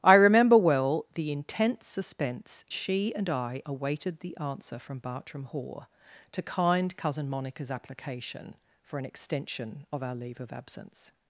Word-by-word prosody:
I 190 - +13
remember 225 +4 +10
well 150 -6 +4
the 155 -3 -3
intense 220 - -1
suspense 145 -9 -3
she 195 +4 0
and 200 -3 -3
I 130 -3 -2
awaited 145 +5 -4
the 180 -1 -10
answer 140 -5 -6
from 130 +2 -10
Bartram 130 +3 -9
Haugh - - -9 0.4
to - - -4
kind 180 +1 +2
Cousin 150 -5 -3
Monica's 135 +1 -6
application 130 -1 -9 0.3
for 145 - -7
an 130 - -6
extension 135 -3 -6
of 145 -2 -5
our 125 -1 -4
leave 120 0 -10
of 125 - -10
absence. - - -11
145 Hz, 150 wpm, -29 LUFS, 130-180 Hz, 0.4 s, I